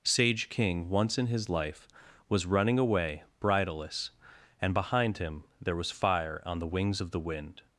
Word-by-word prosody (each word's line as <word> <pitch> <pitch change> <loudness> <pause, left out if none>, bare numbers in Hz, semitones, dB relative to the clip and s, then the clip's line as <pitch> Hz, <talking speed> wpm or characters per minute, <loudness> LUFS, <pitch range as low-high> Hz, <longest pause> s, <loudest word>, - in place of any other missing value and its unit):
Sage 120 -2 +5
King 90 -7 0
once 105 +3 +2
in 125 -2 +2
his 115 -3 -2
life 80 -3 -3 0.4
was 100 -4 +2
running 100 +7 +4
away, 85 -12 +1 0.2
bridleless, 95 -7 0 0.5
and 95 +1 +1
behind 105 +2 +2
him 80 -3 -6 0.2
there 90 - -1
was 85 +1 -2
fire 80 -4 +1
on 85 -1 -4
the 85 - -4
wings 95 +4 0
of 95 -4 -5
the 85 - -3
wind. 80 -2 -7
95 Hz, 170 wpm, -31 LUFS, 85-105 Hz, 0.5 s, Sage